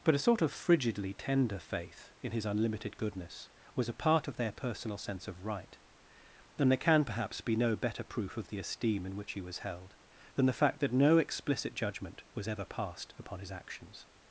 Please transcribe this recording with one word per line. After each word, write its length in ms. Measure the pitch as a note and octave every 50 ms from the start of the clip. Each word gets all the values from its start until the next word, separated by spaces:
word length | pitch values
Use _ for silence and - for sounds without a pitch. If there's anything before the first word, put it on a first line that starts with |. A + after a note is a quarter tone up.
| _
But 120 | E3+ C#3+
a 40 | C#3+
sort 220 | - A#3+ A#3 -
of 100 | E3+ D3+
frigidly 600 | - - - - F3 D3+ B2+ A#2 G#2 G#2 G2 F#2+ G2
tender 460 | - - - C3+ C3+ C3 G#2+ G2+ F#2
faith 520 | - - - F2 F2 F2+ - - - - - -
in 100 | - A#2+
his 140 | A#2 A2+ G2+
unlimited 520 | G#2+ G2+ G#2 A2 A2+ A2 A2 - G#2+ -
goodness 520 | - A2+ G#2+ F#2+ F#2+ F2 E2+ - - - - - - - - -
was 120 | C3+ A#2+
a 60 | A2+ A2+
part 340 | - - D#3+ D#3+ D#3 -
of 100 | - B2
their 140 | - A#2+ G#2+
personal 460 | - - - B2 G#2+ - - A2+ G#2
sense 300 | G2+ - - G2 F2 -
of 180 | - F2+ F2+ F#2
right; 320 | G#2+ G#2+ F#2 - - - - - - - - - - - - - - - - - - -
and 140 | - C#3+ C3
there 60 | C3
can, 280 | B2+ - E3+ D#3+ D3+ C#3+
perhaps, 340 | - G2 A2+ G#2+ - - -
be 160 | - - A2
no 200 | A2 A#2+ A#2 A2
better 280 | G2+ - - - - A#2
proof 320 | - - A2+ G2+ F#2 -
of 120 | A2+ G2+
the 100 | - -
esteem 480 | G2 F#2 - - - - A2+ G#2+ G2 F2+
in 100 | F#2+ F#2+
which 180 | G2+ G2+ - -
he 80 | G2+
was 180 | F2+ F2+ F2+ -
held 380 | - G2+ F2+ F2+ F#2+ F#2 - - - - - - - - -
than 140 | - C3
the 100 | C3 B2
fact 220 | - D#3 C3 - -
that 120 | C#3+ B2
no 280 | A#2 C3 C#3 D3 E3 E3
explicit 560 | - - - - - - F#3 - - B2 A#2+
judgment 480 | - A2+ G#2 - - G2 F2 - - - - -
was 140 | G#2+ G2
ever 180 | G#2+ A2 F#2+ F#2+
passed 480 | - - - G#2+ F2+ F2 - - - - -
upon 180 | - - G2
his 140 | F2+ F#2+ F2
actions. 560 | F#2+ F2+ - - - - F2 E2+ G#2 - - _ _ - - -